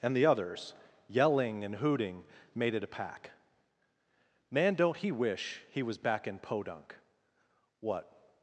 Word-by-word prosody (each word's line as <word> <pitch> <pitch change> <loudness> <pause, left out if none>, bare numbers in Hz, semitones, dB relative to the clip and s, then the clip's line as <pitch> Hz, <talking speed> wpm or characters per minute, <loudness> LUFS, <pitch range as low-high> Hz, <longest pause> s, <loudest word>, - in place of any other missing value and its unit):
And 120 +2 +1
the 125 - +6
others, - - +2 0.3
yelling 125 -8 +4
and 100 0 -6
hooting, 110 -10 0 0.3
made 115 0 +1
it 110 -2 -1
a - - -5
pack: - - -9 1.2
"Man 180 +9 +4
don't 170 -1 +4
he 195 +3 -2
wish 125 -5 -2
he 135 - -2
was 115 -3 -4
back 110 -2 -1
in 100 -2 -6
Podunk!... 85 -10 -7 0.8
What! - - -6
115 Hz, 140 wpm, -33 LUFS, 105-145 Hz, 1.2 s, the